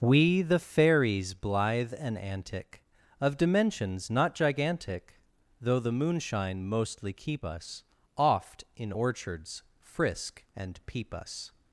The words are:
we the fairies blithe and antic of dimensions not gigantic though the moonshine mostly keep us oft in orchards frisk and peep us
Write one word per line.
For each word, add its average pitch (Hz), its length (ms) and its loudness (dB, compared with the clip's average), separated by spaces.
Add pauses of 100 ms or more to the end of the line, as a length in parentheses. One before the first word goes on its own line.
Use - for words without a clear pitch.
we 156 400 6
the 175 160 2
fairies 123 760 4
blithe 110 600 0
and 123 220 -4
antic 95 640 -8 (400)
of 143 160 0
dimensions 170 720 2
not 143 240 2
gigantic 143 880 -2 (400)
though 123 180 2
the 117 120 0
moonshine 113 760 -2
mostly 104 480 -4
keep 151 320 -8
us 82 400 -10 (340)
oft 139 460 0 (140)
in 107 160 -6
orchards 101 720 -4 (180)
frisk - 640 -4 (120)
and 95 280 -10
peep - 300 -8
us - 380 -12 (200)